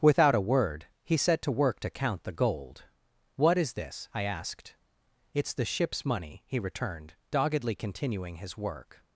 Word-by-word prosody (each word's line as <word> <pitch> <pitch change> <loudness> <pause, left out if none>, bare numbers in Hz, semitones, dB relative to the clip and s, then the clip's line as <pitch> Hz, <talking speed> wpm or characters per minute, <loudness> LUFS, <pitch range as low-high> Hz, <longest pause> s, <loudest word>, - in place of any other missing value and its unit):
Without 150 -2 +9
a - - +4
word, 95 - +1 0.2
he 165 - +2
set 165 +2 +4
to 145 - +1
work 135 -3 +2
to - - -2
count - - -2
the - - -5
gold. 70 -4 -1 0.5
"What 160 +5 +6
is 165 -9 +1
this?" - - -8
I 100 - 0
asked. 100 -5 -5 0.6
"It's 145 - 0
the 125 - 0
ship's 170 +9 0
money," 95 - -3
he 130 - -2
returned, 95 -7 -5 0.2
doggedly 140 -5 +1
continuing 95 - -4
his 90 0 -9
work. - - -7
120 Hz, 170 wpm, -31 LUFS, 90-145 Hz, 0.6 s, Without